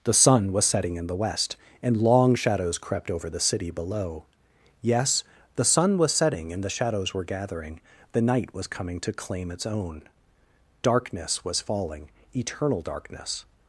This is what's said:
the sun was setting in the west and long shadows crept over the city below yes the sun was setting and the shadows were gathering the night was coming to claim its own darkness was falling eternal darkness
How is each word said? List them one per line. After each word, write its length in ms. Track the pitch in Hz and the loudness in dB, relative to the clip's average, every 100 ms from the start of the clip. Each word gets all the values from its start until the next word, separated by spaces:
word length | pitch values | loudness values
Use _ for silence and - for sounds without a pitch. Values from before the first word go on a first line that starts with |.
the 100 | - | 4
sun 380 | 107 139 131 98 | 6 8 6 4
was 140 | 95 | 0
setting 300 | - 104 90 | 2 0 -2
in 120 | 87 85 | -4 -6
the 80 | |
west 400 | 90 107 - - - - _ | -4 -4 -2 -6 -8 -16 _
and 140 | 127 110 | 0 4
long 380 | 113 127 127 | 6 6 6
shadows 420 | 120 123 98 90 - | 4 2 0 -2 -4
crept 340 | - 95 - | -4 -6 -4
over 180 | 85 82 | -6 -6
the 100 | 85 | -2
city 300 | - 110 85 | 0 0 -4
below 560 | 85 85 104 92 80 - _ _ _ _ _ | -6 -6 -4 -4 -8 -14 _ _ _ _ _
yes 420 | 113 117 139 - - - _ | 0 2 2 -2 -4 -20 _
the 100 | - | 0
sun 320 | - 160 185 190 | 4 4 4 4
was 160 | 151 | 2
setting 380 | - 160 98 80 | 4 2 0 -6
and 120 | 90 | -6
the 60 | 95 | -6
shadows 440 | - 120 107 92 | -2 0 0 -2
were 100 | 95 | -4
gathering 560 | 87 95 98 85 78 80 _ - - | -4 -6 -6 -8 -8 -14 _ -20 -4
the 80 | 120 | 0
night 320 | 117 127 92 | 2 2 -2
was 140 | - 92 | -8 -10
coming 320 | - 90 85 | -8 -8 -6
to 120 | - | -6
claim 380 | 101 - 92 90 | -8 -8 -6 -6
its 140 | 87 | -8
own 380 | 110 107 87 78 - _ _ _ _ _ _ _ | -4 -4 -4 -8 -16 _ _ _ _ _ _ _
darkness 640 | 123 120 - 95 80 - | 2 2 0 -10 -6 -6
was 160 | 90 - | -4 -4
falling 480 | - 104 85 76 76 _ _ 131 | -2 -4 -4 -8 -14 _ _ -6
eternal 460 | - - 147 107 | -6 -2 -2 -2
darkness 640 | - 73 - - - - - _ | -4 -10 -10 -14 -10 -10 -12 _